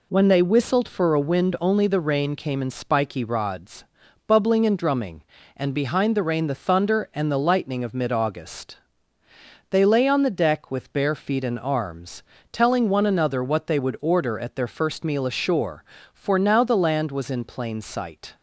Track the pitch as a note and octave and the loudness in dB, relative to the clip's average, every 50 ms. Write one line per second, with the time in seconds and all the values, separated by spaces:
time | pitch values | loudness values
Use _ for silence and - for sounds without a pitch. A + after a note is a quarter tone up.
0 | _ _ F3 F#3+ G3 G3 F#3+ F3+ F3+ F3 G#3 A#3+ - - C4+ B3 B3 - - - | _ _ 2 4 6 6 6 6 4 4 4 2 4 4 0 0 0 -2 -2 0
1 | F3+ E3 D#3 D3 C#3+ D3 F3 F3+ F3+ F#3 F#3 - E3+ F#3 G3 G#3 G3+ G3+ G3 F#3 | 2 2 2 2 2 2 2 2 2 0 0 0 0 2 2 2 2 2 0 0
2 | D#3 D3+ D3 C#3+ C#3+ C#3+ D3 - - D#3 C3+ C#3 C3+ C3 - - - _ D#3 C#3+ | 0 0 0 0 0 -2 -4 -4 -4 -4 -2 -2 -2 -4 -6 -8 -2 _ 0 0
3 | C#3+ C#3+ - C3+ A#2 G#2+ A#2 A2+ G#2+ G2+ F#2+ F2+ F2 - - - - _ _ _ | 0 0 -4 -6 -4 -2 -2 -2 -2 -4 -6 -8 -12 -18 -20 -20 -20 _ _ _
4 | _ _ _ _ _ - A3 A3 G3+ A3+ A3+ A3+ A3+ G#3+ G#3 F3 F3 D#3+ C#3 B2 | _ _ _ _ _ 2 2 4 4 2 2 2 2 2 0 0 0 0 0 0
5 | G#2+ F2+ D#2+ D#2 - _ _ - - - _ - C#3 C#3+ C3 D3+ C#3 A#2 C#3+ F#3 | -2 -6 -10 -14 -18 _ _ -20 -20 -20 _ -6 -6 -4 -2 -2 -4 -2 0 0
6 | G3+ A3 A3 G#3 F3 D#3+ D#3+ D#3+ D#3+ D3 C3+ - - - F3+ F#3+ G3+ G3+ A3 A3 | 0 2 0 0 0 0 0 0 0 -2 -4 -4 0 2 2 2 2 2 0 0
7 | G3 - - D3 D3+ D3+ C#3+ C3+ C#3 E3 F#3 F#3 - C3 C3 B2 B2 A2+ G#2+ B2+ | -2 -4 -4 -2 -2 0 0 0 2 2 0 0 -2 -4 -6 -4 -4 -4 -4 -4
8 | B2+ A#2 B2 A2+ A2+ G#2+ F2+ F2 D#2+ - - - - - - _ _ _ _ _ | -2 0 0 0 0 -2 -4 -8 -16 -14 -16 -16 -18 -18 -20 _ _ _ _ _
9 | _ _ _ _ _ _ - - - - - - _ _ - F#3+ G3 G3+ A3 A#3 | _ _ _ _ _ _ -20 -20 -20 -20 -20 -20 _ _ 2 4 4 4 4 4
10 | C4 C4+ C#4 C#4 C#4 C4 F#3+ E3 E3+ D#3 D3+ - - _ C3 B2+ - _ _ C#3 | 4 2 2 2 2 0 2 2 2 2 2 0 -4 _ -6 -6 -6 _ _ -2
11 | C#3 D3 D#3 - - - C#3 C3+ C3 B2 A#2+ A2 - C3+ C#3+ B2 G#2 F2+ E2 E2+ | 0 0 -2 -4 -4 -4 -4 -2 -2 -2 -4 -4 -4 -2 -2 -2 -2 -4 -8 -14
12 | E2+ - - - _ _ - - _ _ - - A#3+ A#3+ B3+ B3 A#3 G3+ F#3+ G3+ | -16 -16 -18 -20 _ _ -20 -20 _ _ 0 2 2 2 4 2 2 2 2 2
13 | G#3 G#3 G3 F3+ D#3+ C#3+ C3+ B2+ B2+ C3 D3+ D#3 _ - D#3 C#3+ B2+ C3 A#2+ - | 2 2 2 2 0 0 0 -2 -2 0 -2 -2 _ -2 -2 0 0 -2 -4 -2
14 | - D#3+ F3 F3+ D3 B2 A2 G2 A2+ A#2+ _ - B2 A#2 - - D#3+ D#3 - - | -2 0 0 0 0 -2 -4 -4 -6 -8 _ -4 -6 -6 -2 -4 -4 -4 -4 -4
15 | - D#3+ D3 C#3 C3 B2+ - - - - F3 D3+ A2+ F2+ D2+ - _ _ - - | -6 -4 -2 -2 -2 -4 -4 -4 -2 0 0 0 0 -2 -6 -12 _ _ -20 -20
16 | - _ _ _ - - G3 F#3 F#3+ G3+ G#3+ A3+ B3+ A3 A#3+ G3 F3 D#3+ D#3 D#3 | -20 _ _ _ -2 0 0 2 2 4 4 2 2 2 2 2 2 2 0 0
17 | D#3 D3 C#3 C#3 C3 - C3+ B2 A#2+ - - - B2 A2+ A2 A2 G#2+ - - A2+ | -2 -2 -4 -6 -4 -4 -4 -4 -4 -6 -8 -8 -6 -6 -6 -8 -8 -8 -8 -8
18 | F#2 E2+ D#2 _ - - - _ | -8 -8 -12 _ -20 -20 -20 _